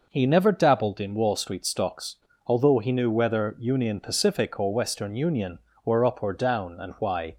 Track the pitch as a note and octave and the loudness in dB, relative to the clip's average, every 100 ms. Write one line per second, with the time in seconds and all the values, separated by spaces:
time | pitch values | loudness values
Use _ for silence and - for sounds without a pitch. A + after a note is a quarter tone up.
0 | _ C#3+ B2+ E3+ G3+ F#3 D#3 B2+ G#2+ G2 | _ 0 4 6 4 4 4 4 0 -4
1 | G2+ G#2 A2 G2 - F#2 - - A2 - | -6 0 0 0 -4 -6 -4 -2 -4 -4
2 | - - _ _ - A#2+ C#3+ B2+ A2 B2+ | -14 -14 _ _ -2 4 6 4 2 0
3 | A#2+ A2 A#2 A2 G#2 - A#2 C3 A#2 G2+ | 2 2 2 0 -2 -4 -2 0 0 -4
4 | - - G#3 F#3+ G#2+ - G2 A2 A2 - | -4 0 0 0 -4 -2 -2 -2 -4 -6
5 | G#2 G#2+ E3+ C#3 F#2 E2+ _ _ - A2+ | -6 -4 -2 -2 -4 -8 _ _ -2 2
6 | B2 - G2+ F#2 B2+ A#2+ F2+ F2 F#2 - | 2 0 -6 -2 -2 -2 -6 -10 -14 -6
7 | G#2 F2 E2 | -4 -2 -4